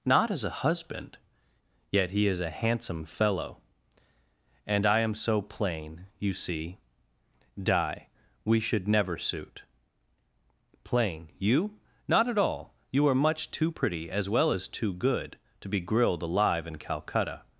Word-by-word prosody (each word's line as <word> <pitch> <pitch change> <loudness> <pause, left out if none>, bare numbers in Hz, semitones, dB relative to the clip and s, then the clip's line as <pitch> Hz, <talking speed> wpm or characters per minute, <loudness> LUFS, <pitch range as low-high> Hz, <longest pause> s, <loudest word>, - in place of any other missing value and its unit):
"Not 210 - +5
as 160 - -1
a 95 -5 -4
husband." 165 +4 -2 0.7
"Yet 95 -2 +3
he 105 +2 +2
is 95 -3 +1
a 85 - -1
handsome 90 -5 -2
fellow." 100 +4 -1 1.0
"And 105 -1 +1
I 105 +2 +5
am 110 -1 +1
so 110 -1 0
plain, 90 -4 -5
you 100 -2 -1
see, 85 0 -3 0.8
Die. - - +1 0.4
We 115 0 +4
should 110 -3 -1
never 105 -5 +3
suit." - - -4 1.2
"Plain! 90 -10 -1
You? 160 - +1 0.3
Not 230 +2 +5
at 235 - -2
all. 200 - 0
You 140 +3 +4
are 135 - +4
much 155 +4 +2
too 160 +1 0
pretty, 85 - -3
as 100 -1 -1
well 115 - +4
as 95 0 -1
too 105 -4 -2
good, 125 +9 -1 0.2
to 100 - -9
be 100 0 +1
grilled 90 -1 +1
alive 85 -1 +2
in 80 -1 -8
Calcutta." - - -3
105 Hz, 145 wpm, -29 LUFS, 90-120 Hz, 1.2 s, Not